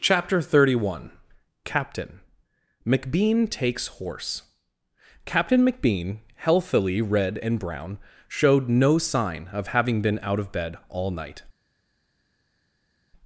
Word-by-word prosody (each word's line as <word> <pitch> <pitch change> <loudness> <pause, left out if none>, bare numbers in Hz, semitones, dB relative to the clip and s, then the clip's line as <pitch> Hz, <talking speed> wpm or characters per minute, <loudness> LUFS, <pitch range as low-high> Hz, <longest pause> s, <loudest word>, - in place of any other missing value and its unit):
CHAPTER 180 -1 +3
thirty 135 -8 +4
one 90 - -9 0.5
CAPTAIN - - -5 0.7
McBEAN 180 - +2
TAKES 125 - -2
HORSE - - -6 0.8
Captain 255 0 +3
McBean, 110 - 0 0.2
healthily 160 - +2
red 105 -1 0
and 115 0 -1
brown, 85 +1 -8 0.3
showed 140 -3 +3
no 135 +6 +5
sign 105 - -2
of 100 -1 -6
having 120 -2 +1
been 105 0 +1
out 100 0 -2
of 100 -1 -6
bed 85 -1 -5
all 95 +1 -5
night. 80 -4 -10
115 Hz, 110 wpm, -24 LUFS, 95-150 Hz, 0.8 s, no